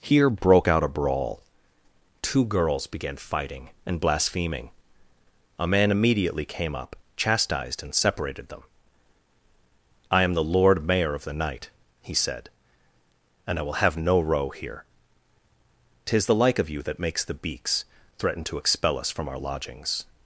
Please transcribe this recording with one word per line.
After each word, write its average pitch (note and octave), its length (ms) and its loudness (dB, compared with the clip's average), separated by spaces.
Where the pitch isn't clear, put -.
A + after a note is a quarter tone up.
Here C#3+ 300 4
broke F#2 360 6
out E2 140 4
a D2+ 60 0
brawl: C#2 560 -2
two C3+ 220 2
girls E2+ 420 0
began C#2+ 300 -8
fighting C#2 520 -8
and F2 140 -2
blaspheming; D#2 720 -2
a F2 80 -2
man G2+ 240 4
immediately G2+ 520 2
came D#2 320 -6
up, B1+ 200 -10
chastised D2 680 -2
and C#2+ 100 -12
separated C#2+ 560 -2
them. - 140 -14
"I F#2 140 4
am F2+ 100 2
the E2 100 2
Lord F2+ 440 4
Mayor F2 260 2
of C#2+ 100 -8
the D2+ 120 -10
night," D2+ 340 -6
he - 140 -10
said, - 340 -4
"and E2 140 -4
I - 20 -4
will D2 160 -6
have F2 180 2
no E2+ 240 4
row D2+ 300 0
here. - 360 -12
'Tis A2 200 2
the A2+ 80 2
like B2 240 4
of F2+ 100 0
you D2+ 140 -6
that D2+ 180 -8
makes E2 240 -4
the - 120 -8
beaks - 500 -6
threaten E2+ 280 -2
to D#2 120 -6
expel C#2+ 400 0
us - 140 -6
from D2+ 180 -6
our C2+ 80 -8
lodgings." C#2 680 -8